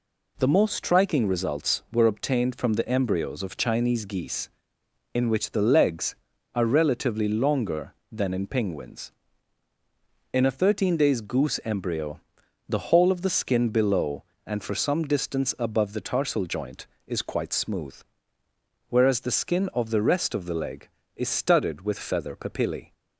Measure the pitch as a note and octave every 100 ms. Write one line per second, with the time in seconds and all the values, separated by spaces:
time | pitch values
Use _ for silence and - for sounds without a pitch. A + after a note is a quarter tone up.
0 | _ _ _ - C3 F3 G#3+ - - F3
1 | G3 C#3+ G#2 F2+ F2+ D2 - - _ A#2
2 | A2+ G#2+ - B2+ B2 B2 A#2+ A2 - B2+
3 | B2 F2 D2 D2+ F#2+ - B2 A2+ A#2+ A#2+
4 | G2+ F#2+ C#2+ - - _ _ _ _ _
5 | _ A#2+ A#2+ A2 - A2+ G#2+ D3+ A2+ E2
6 | - - _ _ _ A#2+ A#2 C#3 D#3+ B2
7 | B2+ A2 G#2+ G#2+ C#3 C#3+ G2+ D#2 C#2+ _
8 | _ G#2+ G2 F#2 G2 C3 G#2 D2+ B1 G#1
9 | - _ _ _ _ _ _ _ _ _
10 | _ _ _ B2+ C3 C3 F#3+ G#3 F#3 E3+
11 | D3 B2+ G2+ B2 D3 - A2+ G2+ F2+ E2
12 | D2+ D2 _ _ _ _ - G#2+ - E3+
13 | F3+ F3+ F#3 - - A#2+ A#2+ A2 G#2+ F#2+
14 | D2+ C#2+ _ _ - G#2 - G#2 - D3+
15 | D3 C#3+ - C3+ C3+ - A#2 A2 G#2 G#2
16 | - B2 C#3+ A2 F2+ E2 C2 B1+ - _
17 | - A#2+ - E2+ D#2+ - - G2 C#2+ -
18 | - _ _ _ _ _ _ _ _ A#2+
19 | C3 B2 A#2 - - F3 G3 B2 A2+ A2
20 | A2 F3+ - G2+ F2 E2 D2 C#2+ - _
21 | _ - B2 - - E3+ F#2+ D#2 G2 G2+
22 | - F2 D2 C#2+ - - A2 D2+ - _
23 | _